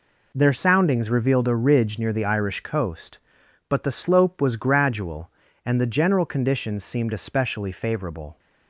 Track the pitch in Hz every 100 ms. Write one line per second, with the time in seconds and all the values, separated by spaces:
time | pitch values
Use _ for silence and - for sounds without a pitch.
0 | _ _ _ 131 143 131 185 185 175 123
1 | 110 120 117 131 123 120 127 143 110 107
2 | 113 107 101 107 101 - - 151 107 80
3 | - - _ _ _ _ _ 139 139 -
4 | - 180 185 - 139 113 127 143 143 107
5 | 90 78 85 _ _ _ 120 123 123 127
6 | 175 196 175 139 127 135 - 104 - 120
7 | 113 107 - 135 127 - 98 90 117 113
8 | 92 80 76 - _ _